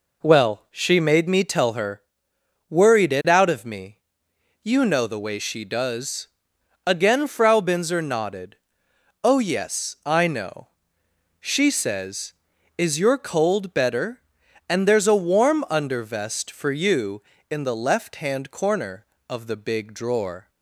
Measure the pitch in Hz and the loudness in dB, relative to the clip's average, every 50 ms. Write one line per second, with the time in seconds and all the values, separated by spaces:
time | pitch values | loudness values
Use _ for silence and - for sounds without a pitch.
0 | _ _ _ _ - 156 160 143 123 110 104 - _ _ _ - - - 180 180 | _ _ _ _ 4 6 6 6 6 4 -2 -6 _ _ _ -8 0 2 2 2
1 | 160 151 151 165 170 170 190 190 196 - - 175 131 117 110 120 104 101 101 _ | 4 4 2 2 2 2 0 0 0 0 0 0 0 0 0 -4 -6 -6 -8 _
2 | _ _ _ _ _ _ _ _ _ _ _ _ _ _ 160 165 196 226 226 214 | _ _ _ _ _ _ _ _ _ _ _ _ _ _ 2 4 6 6 6 6
3 | 190 151 131 139 143 170 170 185 196 175 151 113 110 117 107 98 95 98 _ _ | 4 2 0 0 2 4 4 6 4 2 0 -4 -8 -12 -12 -12 -14 -16 _ _
4 | _ _ _ _ _ _ _ _ _ _ _ _ _ 214 247 269 269 208 160 131 | _ _ _ _ _ _ _ _ _ _ _ _ _ -2 0 2 2 2 2 0
5 | 120 101 110 107 104 107 104 104 - - - 113 107 95 110 117 131 127 117 117 | 0 -2 -4 -6 -6 -6 -6 -6 -8 -8 -8 -10 -8 -6 -6 -4 -4 -4 -6 -6
6 | 135 - - - - _ _ _ _ _ _ _ _ _ _ _ _ 180 190 160 | -8 -8 -10 -10 -12 _ _ _ _ _ _ _ _ _ _ _ _ -2 0 2
7 | 185 202 247 277 302 269 - - 226 220 220 220 185 170 180 175 175 156 180 170 | 4 2 2 2 0 -4 0 2 4 4 4 4 2 0 -2 -2 -2 -4 -4 -4
8 | 160 143 127 113 107 101 98 92 92 95 _ _ _ _ _ _ _ _ _ _ | -4 -4 -4 -6 -6 -8 -8 -12 -14 -16 _ _ _ _ _ _ _ _ _ _
9 | _ _ _ _ - 233 269 269 233 180 135 101 90 80 - - - - - _ | _ _ _ _ 2 2 2 2 0 -2 -2 -4 -4 -6 -6 -8 -8 -8 -12 _
10 | _ 147 156 165 175 170 147 113 95 - - - - _ _ _ _ _ _ _ | _ 0 0 2 2 0 -2 -4 -8 -8 -12 -18 -20 _ _ _ _ _ _ _
11 | _ _ _ _ _ _ _ _ - - - - 285 285 - - - 123 104 95 | _ _ _ _ _ _ _ _ -8 -4 0 2 2 2 2 0 -4 -4 -4 -4
12 | 95 95 101 - - - _ _ _ _ _ _ _ _ _ - 175 170 139 156 | -8 -8 -10 -12 -14 -14 _ _ _ _ _ _ _ _ _ -2 -2 -2 0 2
13 | 190 226 269 262 - - - 160 156 175 190 214 190 185 _ 151 131 123 117 120 | 2 2 2 0 -4 -2 0 2 2 2 2 0 -4 -4 _ 0 0 0 0 -2
14 | 160 220 247 _ _ _ _ _ _ _ _ _ _ - 175 185 196 190 214 214 | -4 -6 -8 _ _ _ _ _ _ _ _ _ _ -2 0 2 4 4 4 4
15 | 180 214 214 208 175 170 180 208 240 285 311 311 254 - 160 156 147 135 131 120 | 6 4 2 2 2 2 4 4 4 4 2 0 -2 -2 -2 -2 -2 -2 -6 -6
16 | 113 107 117 107 104 110 - - - - - - - 143 139 151 175 208 185 135 | -6 -6 -8 -8 -6 -6 -8 -8 -8 -10 -12 -6 -4 -4 -2 0 0 0 2 0
17 | 107 98 101 104 _ _ _ _ _ _ 151 151 143 131 117 113 117 131 180 226 | 0 -4 -8 -10 _ _ _ _ _ _ -8 -4 -4 -4 -4 -2 0 0 0 0
18 | - - - - 160 139 135 135 135 - - - 190 202 214 190 120 98 92 98 | -2 -10 -14 -8 -6 -6 -4 -6 -8 -10 -8 -4 -2 -2 -2 -2 -4 -8 -10 -14
19 | _ _ _ _ _ - 127 117 117 113 110 107 104 - 113 110 104 110 104 - | _ _ _ _ _ -10 -10 -10 -6 -8 -8 -6 _ -4 -4 -4 -4 -8 -12 -10
20 | 117 120 123 117 101 92 87 92 _ _ _ _ | -6 -4 -2 -2 -4 -6 -8 -12 _ _ _ _